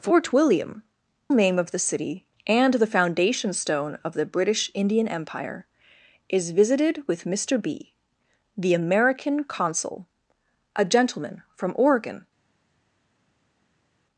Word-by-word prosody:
Fort 340 Hz, -6 st, +2 dB
William, 255 Hz, -5 st, +2 dB, 0.5 s
name 190 Hz, -9 st, +4 dB
of 175 Hz, 0 st, -4 dB
the 185 Hz, -, -4 dB
city, 160 Hz, 0 st, -2 dB, 0.2 s
and 250 Hz, +5 st, +4 dB
the 230 Hz, -3 st, +3 dB
foundation 190 Hz, +3 st, +1 dB
stone 150 Hz, -5 st, -3 dB
of 165 Hz, -, -7 dB
the 155 Hz, -, -1 dB
British 195 Hz, +7 st, 0 dB
Indian 215 Hz, +3 st, 0 dB
Empire, 160 Hz, -3 st, -8 dB, 0.6 s
is 185 Hz, -3 st, -1 dB
visited 280 Hz, -, +2 dB
with 170 Hz, 0 st, -4 dB
Mister 205 Hz, +8 st, -1 dB
B, 295 Hz, +7 st, -7 dB, 0.6 s
the 185 Hz, -3 st, +1 dB
American 255 Hz, -, +2 dB
Consul, 175 Hz, -, -4 dB, 0.7 s
a 205 Hz, -, +1 dB
gentleman 240 Hz, -3 st, 0 dB
from 185 Hz, -1 st, -5 dB
Oregon. 255 Hz, -2 st, +1 dB
205 Hz, 115 wpm, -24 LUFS, 180-255 Hz, 0.7 s, name